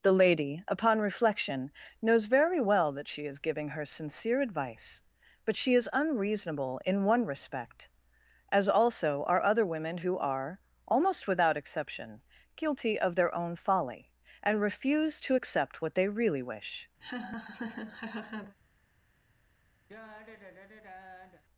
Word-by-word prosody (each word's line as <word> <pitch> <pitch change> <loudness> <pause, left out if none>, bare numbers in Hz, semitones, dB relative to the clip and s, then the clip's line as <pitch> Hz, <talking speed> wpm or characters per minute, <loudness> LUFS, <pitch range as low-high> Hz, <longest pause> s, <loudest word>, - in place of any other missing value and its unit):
The 195 - +6
lady, 170 -4 +4
upon 220 +3 +3
reflection, 205 - 0 0.3
knows 225 -1 +4
very 300 +9 +4
well 200 - +3
that 145 +1 -10
she 150 0 -4
is 140 +1 -10
giving 150 -2 -3
her 150 0 -7
sincere 160 - +2
advice, 140 - -3 0.4
but 220 - -1
she 255 -1 +4
is 245 - +5
unreasonable 200 - -1
in 195 +1 0
one 230 +2 +3
respect, 135 -4 -5 0.6
as 200 0 +4
also 200 -10 +3
are 180 +1 +2
other 215 +1 +3
women 165 +1 -5
who 180 +2 -2
are, 135 +5 -4 0.3
almost 320 - +2
without 175 -5 +3
exception, 140 -6 -6 0.3
guilty 280 -8 -1
of 175 - 0
their 175 -2 +3
own 170 0 -4
folly, 165 - -2 0.3
and 205 0 +1
refuse 300 +9 +1
to 260 - +1
accept 255 -8 +1
what 160 +2 -5
they 185 +1 +3
really 205 - -1
wish. 470 - -9
190 Hz, 120 wpm, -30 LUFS, 150-225 Hz, 0.6 s, The